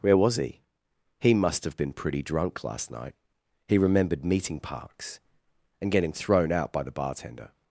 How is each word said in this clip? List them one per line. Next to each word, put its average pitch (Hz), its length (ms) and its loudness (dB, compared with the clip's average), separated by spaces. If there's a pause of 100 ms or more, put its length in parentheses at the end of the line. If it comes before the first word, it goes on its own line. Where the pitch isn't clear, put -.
Where 101 160 6
was 110 200 2
he? 65 240 -6 (580)
He 117 160 6
must 90 280 0
have 78 140 -8
been 71 160 -4
pretty 71 300 -4
drunk 80 400 -4
last - 260 -8
night. 60 240 -12 (540)
He 104 100 4
remembered 92 480 4
meeting 87 340 -2
Parks. - 600 -14 (600)
And 98 120 -2
getting 85 220 2
thrown 87 380 2
out 85 200 -2
by 71 120 -2
the 65 80 -8
bartender. 64 600 -8 (200)